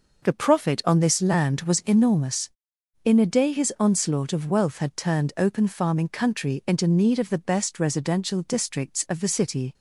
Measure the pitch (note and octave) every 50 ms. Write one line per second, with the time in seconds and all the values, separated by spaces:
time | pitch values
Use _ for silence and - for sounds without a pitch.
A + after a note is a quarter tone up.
0 | _ _ _ _ _ F#3 D#3 - - - D4+ D#4 - D#3+ C#3+ - - E3+ E3 E3
1 | E3+ E3 - - F#3+ F#3 E3 F3 D3+ C3+ C3+ C#3+ E3 E3 F3 E3+ _ - G#3 A3
2 | A#3+ B3 G#3+ D#3 C3+ C3 - - - - _ _ _ _ _ _ _ _ _ _
3 | _ A3 A3+ A3+ A3 F3 F3+ B3+ C4+ D4 C#4+ C4+ C#4+ - - - G#3 G#3 G3 -
4 | - E3 D3+ C#3 C#3 C3+ F3+ D#3+ D3+ D3+ F#3+ G#3+ G3+ D#3 - - D#3+ C#3+ _ -
5 | - F3 E3 D#3 D3 C#3+ - - F#3 G3 - - G#3+ G3 - - F#3 E3 D#3+ D#3
6 | E3 E3 - - B3 B3 G#3+ - - C#3+ C3+ C#3 _ - F3+ - F3+ E3+ E3+ F3
7 | G3+ A3+ B3 B3+ A3+ - G3 E3+ _ - F3+ G3 - - - - E3 D3+ C#3 D3+
8 | C#3+ - E3+ F#3 F#3+ - G3+ F#3 F3 - B3 A#3+ - - - C#3+ C3+ - _ -
9 | - - F3+ E3 G3+ F#3+ - - F3+ - - C3+ B2+ C3 - _